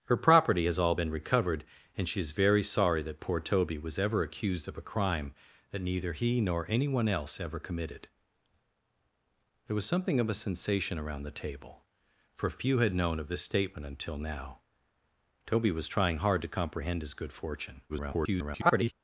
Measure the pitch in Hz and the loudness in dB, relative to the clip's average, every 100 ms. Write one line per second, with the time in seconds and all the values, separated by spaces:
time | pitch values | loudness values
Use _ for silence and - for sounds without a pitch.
0 | - 120 - 165 139 90 85 87 87 85 | 0 4 8 8 8 4 4 4 4 4
1 | 82 78 - 123 90 78 - - _ - | 0 -2 2 2 2 -2 -6 -20 _ -4
2 | 90 101 76 78 98 104 98 - 92 82 | -4 -2 -4 2 4 4 2 2 2 2
3 | 76 76 - 85 - 98 85 76 80 78 | -2 -8 -4 -4 2 2 2 -2 -4 -2
4 | 104 107 80 - 101 90 - 76 - 110 | 0 0 -2 -4 -2 -2 -6 -10 -6 -2
5 | 98 82 71 - - - _ 98 90 92 | 0 0 -4 -10 -20 -20 _ -6 -2 -2
6 | 87 82 120 123 98 85 85 117 143 131 | -4 -2 0 0 0 0 0 0 0 0
7 | 110 87 73 - 85 71 - 85 78 - | 0 0 -4 -6 -6 -6 -6 -4 -4 -8
8 | - _ _ _ _ _ _ _ _ _ | -16 _ _ _ _ _ _ _ _ _
9 | _ _ _ _ _ _ - 107 - 180 | _ _ _ _ _ _ -2 -2 2 0
10 | 185 135 110 104 107 87 - 101 - 82 | 2 2 2 0 -2 -2 0 0 0 -4
11 | 76 73 71 - 78 69 62 - _ _ | -4 -4 -6 -6 -8 -8 -14 -18 _ _
12 | _ _ _ - 92 - 127 131 113 92 | _ _ _ -6 -6 -2 0 2 4 4
13 | 87 80 76 87 - 101 98 - 71 71 | 2 0 -2 -4 0 0 -2 -6 -10 -8
14 | - 73 78 73 67 - _ _ _ _ | -6 -4 -4 -6 -8 -14 _ _ _ _
15 | _ _ _ _ - 113 113 80 78 - | _ _ _ _ -2 2 2 0 0 2
16 | 90 80 101 92 76 - 82 - 76 87 | 2 2 2 2 0 -4 -2 -2 -2 -2
17 | 73 - 78 - 80 76 - 69 _ 76 | -4 -8 -10 -8 -8 -8 -10 -14 _ -6
18 | 71 82 78 95 73 73 - 104 117 _ | -2 -2 0 0 -2 0 2 2 0 _